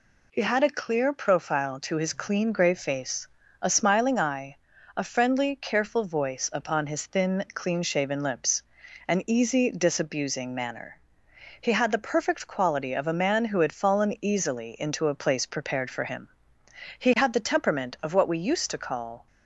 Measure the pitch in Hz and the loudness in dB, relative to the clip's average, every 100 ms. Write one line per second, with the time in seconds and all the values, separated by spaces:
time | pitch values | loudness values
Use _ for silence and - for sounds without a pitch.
0 | _ _ _ - 202 247 285 - - 226 | _ _ _ -2 0 2 2 0 -2 0
1 | 262 294 - 180 - 147 139 131 - 160 | 0 0 4 4 4 -2 -2 -6 -4 -2
2 | 160 - - 202 220 202 175 180 - 135 | -2 -4 -2 0 0 4 4 4 -2 -4
3 | 127 - - _ _ _ 185 - 208 208 | -4 -8 -10 _ _ _ 0 2 4 4
4 | 254 240 151 139 139 - _ _ - - | 4 2 0 -2 -10 -18 _ _ -10 -8
5 | 196 - 247 262 277 277 - 214 208 233 | -2 2 4 4 0 -2 -2 0 0 -2
6 | 202 156 139 127 - 151 - 156 147 151 | 0 -2 -2 -4 -6 -6 -2 -2 -2 -6
7 | - 190 185 190 - - 185 175 175 151 | -4 -2 0 0 -4 -6 -2 -2 0 0
8 | 139 143 143 120 - - _ _ - - | 0 -2 -2 -2 -2 -2 _ _ -20 -14
9 | - 175 - 226 233 262 247 175 175 - | 0 0 2 2 4 2 2 2 2 2
10 | 160 151 139 131 127 127 120 110 - - | -4 -4 -4 -4 -6 -6 -6 -8 -16 -20
11 | _ _ _ - - - - 214 233 208 | _ _ _ -20 -20 -6 -2 2 2 0
12 | - 330 339 339 - - 180 143 131 127 | 0 0 0 -4 -6 0 2 2 -2 -2
13 | 151 170 185 220 233 202 151 - 196 196 | -2 0 2 2 0 2 2 2 2 4
14 | 208 - 202 202 160 123 117 110 151 143 | 2 0 0 0 0 -4 -8 -6 -2 0
15 | 156 139 156 131 - - - 139 127 - | 0 0 0 0 -2 -6 -2 -4 -2 -6
16 | 127 123 117 _ _ _ _ - - - | -6 -6 -12 _ _ _ _ -20 -18 0
17 | 254 233 262 233 - 208 208 147 127 - | 2 4 2 0 0 0 2 0 -4 -8
18 | 156 185 165 165 190 349 - - - 123 | 0 2 2 0 0 -2 -2 -6 -6 -6
19 | 117 117 _ _ | -8 -12 _ _